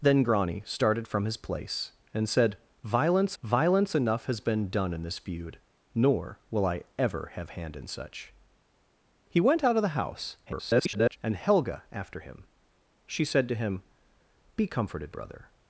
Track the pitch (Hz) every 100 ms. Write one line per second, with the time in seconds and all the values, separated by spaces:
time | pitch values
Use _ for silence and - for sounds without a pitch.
0 | 143 139 120 107 90 87 - - 117 113
1 | 113 104 104 110 - 82 - - - _
2 | _ 110 107 - 113 98 _ _ 107 117
3 | 156 185 196 - 107 120 165 190 202 156
4 | 120 113 - 113 - 110 101 101 95 82
5 | 82 - - 85 85 - _ _ _ 117
6 | 135 120 87 - _ 110 92 87 - -
7 | 123 82 80 - 82 - 82 69 58 -
8 | 69 - - _ _ _ _ _ _ _
9 | _ _ _ 170 208 320 262 226 202 143
10 | 80 - - - - - - 82 - 101
11 | 113 - 110 98 - 196 120 71 - 104
12 | 95 80 71 - - _ _ _ _ _
13 | _ - 147 143 123 113 110 92 _ _
14 | _ _ _ _ _ - 214 131 104 80
15 | 76 - 50 - - _